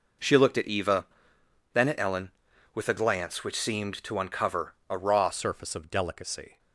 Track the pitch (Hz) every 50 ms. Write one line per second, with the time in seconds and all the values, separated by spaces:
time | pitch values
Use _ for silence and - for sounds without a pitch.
0 | _ _ _ _ - - 147 135 139 131 - 120 - - 104 101 95 104 98 92
1 | - _ _ _ _ _ _ _ _ _ _ _ _ _ _ 120 123 143 151 -
2 | 98 98 95 92 95 92 _ _ _ _ _ _ _ _ _ 113 - - 107 90
3 | 110 113 101 92 87 85 - - - 104 - - - 127 110 107 104 101 95 -
4 | - - 110 98 92 92 - - 110 98 - 87 78 - - _ _ _ 95 92
5 | 92 101 104 104 95 87 - - - 107 87 - - - - 85 80 - - 98
6 | 92 85 - - - - - - - - - _ _ _